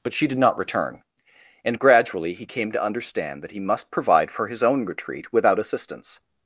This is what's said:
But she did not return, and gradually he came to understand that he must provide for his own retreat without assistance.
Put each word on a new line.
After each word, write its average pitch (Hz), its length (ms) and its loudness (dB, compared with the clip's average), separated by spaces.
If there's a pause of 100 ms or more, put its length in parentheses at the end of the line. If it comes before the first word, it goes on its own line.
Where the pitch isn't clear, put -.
But 117 100 -6
she - 120 0
did 135 140 -2
not 123 180 4
return, 80 460 -4 (600)
and 117 140 -2
gradually 113 560 4
he 101 140 -14
came 110 240 -6
to - 100 -2
understand 90 640 -6
that 85 80 -14
he 101 80 -12
must 98 320 -2
provide 87 400 4
for 110 160 -4
his 113 160 -4
own 127 200 2
retreat 85 480 -10
without 107 280 4
assistance. - 600 -8 (260)